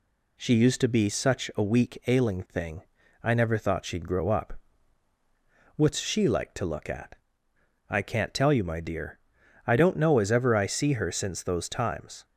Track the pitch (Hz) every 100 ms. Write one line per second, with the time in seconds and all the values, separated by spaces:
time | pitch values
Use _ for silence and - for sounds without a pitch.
0 | _ _ _ _ - 113 123 - 123 117
1 | 101 - 135 123 - - 104 120 117 -
2 | - 127 117 92 - 92 82 78 _ _
3 | _ _ 104 120 113 110 - 92 - 90
4 | 87 92 85 101 - - _ _ _ _
5 | _ _ _ _ _ _ _ - 151 -
6 | - - 185 80 - - 92 76 - 64
7 | - - _ _ _ _ _ _ _ 104
8 | - 113 95 - 139 135 87 82 82 80
9 | 76 - _ _ _ _ - 120 175 -
10 | 156 135 98 120 127 110 98 - 147 123
11 | 87 - 101 82 - 87 - - 113 76
12 | - - _